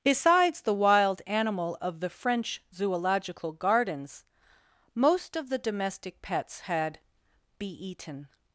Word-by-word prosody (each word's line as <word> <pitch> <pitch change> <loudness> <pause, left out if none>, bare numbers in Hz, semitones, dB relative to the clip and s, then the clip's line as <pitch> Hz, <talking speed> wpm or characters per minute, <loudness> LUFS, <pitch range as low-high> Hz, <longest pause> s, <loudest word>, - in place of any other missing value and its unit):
Besides 335 +5 +5
the 215 - +1
wild 200 -1 +5
animal 200 -5 -1
of 175 -3 -5
the 180 - -3
French 240 +5 -3
Zoological 185 -2 -2
Gardens, 165 -5 -1 0.7
most 310 +8 +2
of 305 -5 -6
the 260 - -1
domestic 195 -5 -5
pets - - -5
had 160 -3 -3 0.6
be 205 - -7
eaten. 165 -6 -12
195 Hz, 120 wpm, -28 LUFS, 175-235 Hz, 0.7 s, Besides